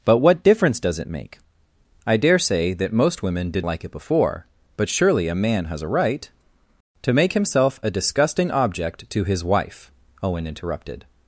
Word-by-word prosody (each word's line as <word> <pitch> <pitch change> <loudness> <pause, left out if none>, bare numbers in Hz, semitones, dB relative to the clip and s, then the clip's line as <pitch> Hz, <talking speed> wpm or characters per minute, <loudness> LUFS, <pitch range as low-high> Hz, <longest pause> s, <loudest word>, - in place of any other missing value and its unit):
"But 110 +1 +6
what 170 +6 +5
difference 190 - +5
does 90 -8 -2
it 85 - -8
make? 80 -4 -11 0.7
I 110 - +4
dare 170 +10 +5
say 90 - +1
that 95 +3 -4
most 170 +10 +2
women 90 -2 -3
did 95 0 -3
like 85 -1 -5
it - - -11
before, - - -1 0.3
but - - 0
surely 85 -2 +2
a 85 - -4
man 105 -2 0
has 80 -2 -8
a 75 - -6
right" - - -1 0.7
"To 125 - 0
make 165 +8 +3
himself 135 -11 +1
a 110 - 0
disgusting 150 - +1
object 95 -11 -3
to 105 -3 -2
his 95 -4 -2
wife," 100 +1 -2 0.3
Owen 85 -4 -4
interrupted. 75 - -9
100 Hz, 180 wpm, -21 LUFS, 85-140 Hz, 0.7 s, But